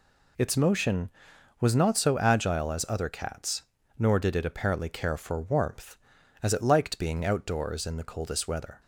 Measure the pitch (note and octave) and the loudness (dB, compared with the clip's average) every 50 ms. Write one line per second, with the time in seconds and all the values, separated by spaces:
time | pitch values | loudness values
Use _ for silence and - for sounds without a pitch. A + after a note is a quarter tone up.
0 | _ _ _ _ _ _ _ - B2+ - - C3 C#3+ F3 G3+ - - A#2+ G2 F2+ | _ _ _ _ _ _ _ -2 -2 0 2 2 4 4 2 2 2 0 0 0
1 | F2 F2 _ - - - - - _ _ _ _ A#2+ A#2 A2+ C3+ E3 G#3+ G#3+ - | -2 -4 _ -16 -20 -20 -20 -20 _ _ _ _ 2 4 4 4 4 4 2 2
2 | - D3+ C3+ - - A2+ A#2 A2 - F#2+ F2 D#2+ D2+ D#2 D#2+ E2 - - A2 G2+ | 2 2 2 4 4 4 4 4 4 0 0 0 0 -2 -2 -4 -4 -4 -2 -2
3 | F2+ D#2 - - - G1+ - - - - - - _ _ _ _ _ _ _ - | -2 -4 -4 -6 -8 -8 -10 -8 -8 -6 -6 -6 _ _ _ _ _ _ _ 0
4 | A2+ A2 G#2 F#2+ F#2+ F#2+ E2+ E2+ E2 E2+ - - - G2+ F#2 D#2+ E2+ E2+ - - | 4 4 4 4 2 2 0 0 -2 -2 -6 -2 0 0 0 0 -2 -6 -6 -4
5 | - E2+ D#2 D2+ - - E2+ E2 E2 F#2+ C#3 D3+ G#2 - - - - - - _ | -2 -2 -2 -4 -4 -6 -6 -6 -2 0 0 0 0 0 -4 -12 -20 -20 -20 _
6 | _ _ _ _ _ _ _ - - G#2 G#2+ - A2+ B2+ D3 D#3 C#3+ - - - | _ _ _ _ _ _ _ -4 0 0 0 2 4 4 4 4 2 -2 -6 -4
7 | F2 D#2+ D#2+ E2 E2+ G2 G#2 F2 - - F2 D2+ D2 D2+ D#2 D#2+ - E2 E2 D#2+ | -4 -2 -2 -2 0 0 0 -2 -2 -4 -4 -4 -4 -4 -6 -6 -6 -6 -6 -6
8 | D#2+ - - E2 D#2+ - D2+ - - - E2+ D#2+ - - - - _ | -8 -8 -8 -8 -6 -4 -4 -6 -4 -4 -4 -6 -6 -10 -18 -20 _